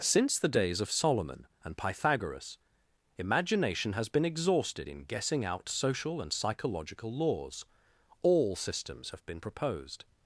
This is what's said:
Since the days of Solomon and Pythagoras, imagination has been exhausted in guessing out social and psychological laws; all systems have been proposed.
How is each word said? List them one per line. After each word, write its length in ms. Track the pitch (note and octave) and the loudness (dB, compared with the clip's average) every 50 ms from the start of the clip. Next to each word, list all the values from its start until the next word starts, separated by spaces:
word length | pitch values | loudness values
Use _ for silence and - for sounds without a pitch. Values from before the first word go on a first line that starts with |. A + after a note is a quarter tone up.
| - | 2
Since 360 | - - - B3+ C#4 - - | 6 6 6 6 4 2 2
the 80 | - | 0
days 340 | D#3+ A#2+ A#2 F#2+ F2+ F2 F#2 | 4 4 4 4 4 2 0
of 80 | G#2 - | 0 0
Solomon 560 | - - - D#3+ C3+ G#2+ E2+ C#2 B1+ B1 - - _ _ - | 0 2 4 4 4 2 0 -4 -8 -12 -14 -20 _ _ -10
and 140 | F2+ D#2+ | -10 -8
Pythagoras, 800 | - - F#2+ G2 - - D3+ D3 A#2 G2+ D2+ C2+ C#2 - - - _ _ _ _ _ _ _ _ _ _ _ _ - | -2 -2 -4 -2 2 2 2 2 2 0 -4 -6 -8 -10 -14 -14 _ _ _ _ _ _ _ _ _ _ _ _ -6
imagination 760 | F2+ F#2+ A2+ D#3 F3+ F3 A3 G3+ E3 G#2+ E2+ - - A2 G2 | 0 2 2 2 4 2 2 2 2 2 0 0 -2 0 0
has 160 | A2+ A2+ - | -2 -2 0
been 160 | - D3 D#3+ | 2 2 2
exhausted 640 | E3+ D#3+ D#3+ E3 F#3+ F#3 D#3 A#2 - - - C#2 | 2 0 0 2 4 4 4 2 0 -6 -6 -8
in 160 | C#2+ C#2+ C#2+ C#2 | -8 -10 -12 -8
guessing 400 | - A#2 A#2+ - - D#3+ C#3+ A2 | -6 -6 -4 -2 0 0 0 0
out 240 | F2+ F2 F#2 - | 0 -2 -4 -4
social 540 | - - - - C3+ C3 - - D3+ E3+ D#3+ | -6 -4 0 0 0 0 0 -4 -4 -4 -4
and 100 | F#2+ D2+ | -4 -4
psychological 840 | - - - G#2 G#2+ - - C3+ G2 E2 D#2 - D#2 - - A2 A#2+ | -4 -2 -2 -2 -2 -2 -4 -2 -2 -2 -6 -8 -10 -10 -8 -8 -4
laws; 520 | C#3 D#3+ D#3+ A2+ D#2+ C#2 C2+ - - - _ _ _ _ _ _ _ _ _ - _ - | 0 0 0 0 0 -4 -8 -10 -14 -14 _ _ _ _ _ _ _ _ _ -12 _ 6
all 320 | F3 F3+ E3 C3 G2+ F#2 | 6 6 8 6 4 0
systems 560 | - - - - - - - D2+ A#1+ - - | -2 -4 -4 -4 -4 -6 -8 -12 -10 -12 -12
have 140 | - G2 _ | -12 -12 _
been 160 | - E2 E2 | -10 -10 -6
proposed. 680 | - G#2+ - - D3+ C#3 G2+ D2 C2+ - - - - _ _ _ _ | -8 -8 -6 -2 -2 -2 -2 -4 -8 -12 -14 -16 -16 _ _ _ _